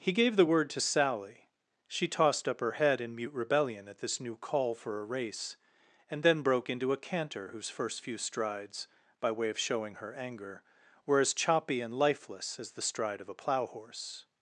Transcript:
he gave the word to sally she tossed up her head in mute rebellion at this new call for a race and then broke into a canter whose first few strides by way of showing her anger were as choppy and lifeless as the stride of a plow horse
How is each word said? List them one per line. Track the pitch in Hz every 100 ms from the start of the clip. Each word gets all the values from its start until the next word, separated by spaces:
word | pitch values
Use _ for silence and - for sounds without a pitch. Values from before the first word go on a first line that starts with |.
he | -
gave | 185 240
the | 208
word | 165 165 147
to | 139
sally | - 156 139 113 98 - _ _ _ _ _
she | - 170
tossed | - 151 - -
up | 123
her | 117
head | 110 151 127
in | 120
mute | 117 120
rebellion | 143 113 147 135 104 101
at | 101
this | 120 -
new | 123
call | 110 - 147 123
for | 117 123 104
a |
race | 104 127 117 - - - _ _ _ _ _
and | 151
then | 165 160
broke | 135 127 120
into | 123 131
a | 135
canter | - 180 151 107 92
whose | 110 -
first | - 117 -
few | - 110
strides | - - 110 101 104 - - _ _ _
by | 120
way | 110 113
of | 107
showing | - 120 107
her | 98 104
anger | 135 127 117 98 95 _ _ _ _ -
were | 139
as | 131
choppy | - - 160 156 127
and | 117 123
lifeless | 147 143 - 95 - -
as | 110
the | -
stride | - - 107 101
of | 98
a |
plow | 95 - 131
horse | 117 113 113 - - - _ _